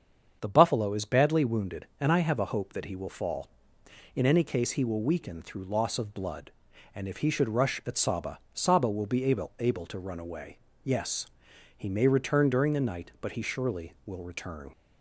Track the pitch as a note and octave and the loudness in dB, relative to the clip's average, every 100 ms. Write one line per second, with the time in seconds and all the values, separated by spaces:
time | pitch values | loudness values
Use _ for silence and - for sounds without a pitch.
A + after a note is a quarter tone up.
0 | _ _ _ _ G#2 C3+ E3 B2 G#2 G#2 | _ _ _ _ 4 8 8 6 0 -2
1 | G#2 B2 D3 D#3+ B2+ A2+ F#2+ D#2 - _ | 2 4 4 4 2 0 -2 -6 -14 _
2 | C#3+ F3 E3 B2+ G2 G#2+ G2 G2 E2+ F#2 | 2 2 2 0 0 -2 -4 -8 -8 -8
3 | F#2+ - F2+ D#2+ - _ _ _ - - | -8 -4 -4 -4 -8 _ _ _ -20 -20
4 | - - B2+ E3+ D#3+ B2 A#2+ - B2 A2 | -10 0 4 4 2 0 0 -2 -2 0
5 | A#2 E3+ - E2 D#2+ G2+ F#2 G#2 A2+ - | 0 -2 -4 -12 -10 -10 -4 -2 0 -2
6 | G#2+ G2+ F#2 D#2 - _ _ - - G2 | -6 -6 -6 -8 -14 _ _ -20 -16 -10
7 | F#2+ F#2 D3+ - A2+ A2+ C3 - - - | -8 -2 -2 0 0 2 0 -2 -6 -2
8 | - F2 D2+ D2+ _ - - F3+ A#2+ G#2 | -2 -2 -4 -12 _ -4 2 4 4 -2
9 | G2+ B2 C3+ A#2 D#2+ - A#2+ G#2+ E2+ G2 | -2 0 0 0 -2 -2 -2 -2 -6 -10
10 | F#2 F2 E2+ D#2+ B1+ - _ _ C3+ B2 | -8 -8 -8 -10 -12 -18 _ _ -2 -2
11 | - - - _ - - - _ G#2 G2 | -2 -8 -10 _ -20 -20 -20 _ -4 4
12 | C3 C3+ - D3 C#3+ B2+ D3 D3 B2+ F2 | 4 4 4 4 4 4 2 0 -2 -4
13 | - - G#2 - G#2+ - B2+ F2+ E2 - | -10 -8 -8 -6 -6 -4 -4 -4 -8 -14
14 | - F2+ F2 E2+ F#2 D#2+ C#2 - _ _ | -12 -10 -10 -10 -10 -10 -14 -18 _ _